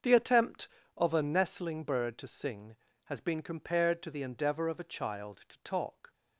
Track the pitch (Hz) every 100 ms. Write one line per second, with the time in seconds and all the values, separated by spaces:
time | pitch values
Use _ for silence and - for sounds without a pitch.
0 | 247 240 - 247 226 - - _ _ -
1 | 170 156 147 170 185 - 175 156 147 131
2 | 120 117 135 - 139 104 107 110 _ _
3 | _ 139 - 160 156 165 - 170 170 170
4 | 165 143 131 120 147 147 165 160 165 -
5 | 120 101 104 101 - - - 185 135 _
6 | - _ _